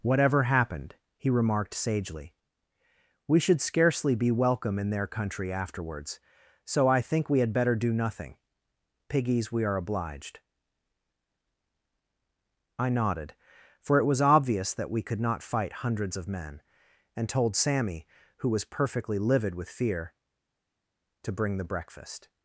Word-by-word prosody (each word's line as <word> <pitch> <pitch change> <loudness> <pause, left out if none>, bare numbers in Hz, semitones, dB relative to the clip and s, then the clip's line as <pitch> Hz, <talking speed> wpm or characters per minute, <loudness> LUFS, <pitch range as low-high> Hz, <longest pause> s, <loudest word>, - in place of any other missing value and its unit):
"Whatever 140 +3 +4
happened," 120 - +1 0.2
he 135 - -1
remarked 110 -5 +1
sagely, 95 - -4 0.9
"we 160 +3 +6
should 170 -2 +3
scarcely 165 -5 +3
be 120 +1 +2
welcome 120 -4 +1
in 100 0 -2
their 100 -1 -1
country 100 -3 -5
afterwards, 85 -5 -7 0.5
so 135 -3 +3
I 130 -1 +5
think 160 +5 -1
we 140 -2 +4
had 115 -3 +1
better 125 0 +3
do 115 +1 0
nothing 115 -1 -4 0.7
piggies 125 -5 0
we 115 -1 0
are 100 -2 0
obliged." 85 -7 -6 2.4
I 125 +1 +1
nodded, 105 -11 -1 0.4
for 145 0 +4
it - - +2
was 140 -1 +2
obvious 135 -9 +5
that - - -6
we 115 0 -2
could 115 -3 -5
not 115 0 -1
fight 110 -2 -4
hundreds 105 -6 -2
of 95 - -9
men, 80 -7 -9 0.5
and 115 -1 -4
told 120 -6 +1
Sammy, 110 - +1 0.3
who 130 - -1
was 110 -3 0
perfectly 120 -7 -2
livid 110 -3 +2
with 90 +1 -9
fear, 90 -9 -3 1.1
to - - -6
bring 100 0 -2
the 95 - -4
breakfast. 85 - -9
115 Hz, 140 wpm, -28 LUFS, 95-125 Hz, 2.4 s, we